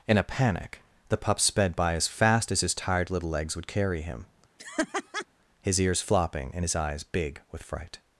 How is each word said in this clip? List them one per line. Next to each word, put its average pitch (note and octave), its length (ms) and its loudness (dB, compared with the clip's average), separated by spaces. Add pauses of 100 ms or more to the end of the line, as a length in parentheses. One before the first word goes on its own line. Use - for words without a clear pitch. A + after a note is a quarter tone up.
In G#2+ 100 6
a F#2+ 60 4
panic - 580 0 (280)
the A2 80 2
pup - 220 0
sped F#2+ 360 2
by E2+ 180 2
as E2 140 0
fast A2 440 4
as G2 100 2
his F2 120 0
tired F2+ 380 0
little F2 180 -2
legs D#2 260 -2
would E2+ 120 -10
carry F#2+ 340 -2
him, D2+ 240 -10 (1400)
his F#2 180 2
ears F#2 220 2
flopping D#2+ 520 0
and F2 100 -4
his E2 140 -2
eyes D2+ 280 -2
big D#2 380 -4 (100)
with E2+ 120 -12
fright. - 360 -12 (200)